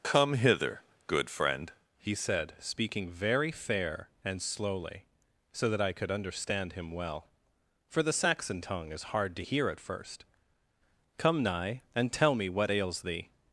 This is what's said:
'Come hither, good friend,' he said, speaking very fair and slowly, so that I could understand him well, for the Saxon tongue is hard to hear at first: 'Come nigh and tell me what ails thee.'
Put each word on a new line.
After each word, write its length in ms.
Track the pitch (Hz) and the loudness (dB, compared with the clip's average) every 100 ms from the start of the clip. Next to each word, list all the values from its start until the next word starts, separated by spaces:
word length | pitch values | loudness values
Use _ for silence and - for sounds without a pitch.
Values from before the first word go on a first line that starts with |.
'Come 300 | - 143 143 | 6 6 6
hither, 480 | 139 123 92 69 - - _ | 6 6 6 2 -4 -16 _
good 240 | - 78 - | 0 0 0
friend,' 420 | - 71 67 78 - _ _ | 0 0 0 -6 -14 _ _
he 160 | - | -4
said, 400 | 101 - 92 76 - | -2 0 -2 -2 -8
speaking 540 | - - 110 107 87 | -10 -4 -4 -4 -6
very 400 | 87 104 131 156 | -2 0 2 0
fair 580 | 160 - 101 87 78 - _ | -6 -2 0 0 -4 -12 _
and 160 | 98 95 | -6 -4
slowly, 640 | - - 101 95 82 - - _ _ _ _ | -4 -2 -2 -2 -6 -12 -18 _ _ _ _
so 160 | - 120 | 0 2
that 120 | 107 | 4
I 120 | 98 | 2
could 160 | 90 92 | 0 -2
understand 640 | 101 95 - - 101 90 | -2 -4 -6 -2 -2 -2
him 180 | 92 82 | -6 -6
well, 360 | 85 87 76 - _ _ _ _ _ _ | -6 -4 -6 -10 _ _ _ _ _ _
for 140 | 160 | 0
the 120 | 156 | 0
Saxon 480 | 151 175 165 - 92 | 2 2 0 -2 -6
tongue 300 | - 95 80 | -4 -6 -6
is 220 | 78 - | -10 -2
hard 220 | 110 98 | 0 0
to 80 | 87 | -2
hear 260 | 90 139 117 | -2 0 0
at 140 | 73 | -2
first: 420 | - 92 - - - _ _ _ _ _ _ _ _ - | -8 -8 -10 -18 -20 _ _ _ _ _ _ _ _ 2
'Come 260 | 160 165 | 2 4
nigh 380 | 110 87 92 127 _ | 2 0 -2 -4 _
and 200 | 120 123 | 0 0
tell 200 | - 156 | 4 4
me 140 | 123 98 | 4 0
what 240 | 92 104 | 0 2
ails 300 | 101 95 85 | 2 0 -2
thee.' 280 | 90 85 - _ _ | -4 -6 -8 _ _